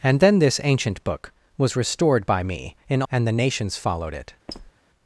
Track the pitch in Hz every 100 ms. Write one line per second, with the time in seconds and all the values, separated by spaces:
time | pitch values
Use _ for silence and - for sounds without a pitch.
0 | 135 135 190 202 147 - 143 135 117 95
1 | - 78 - _ _ - 131 127 113 -
2 | 165 123 98 95 92 85 67 _ - 131
3 | 139 127 117 113 127 - 101 - - 85
4 | 80 71 - _ - - - _ _ _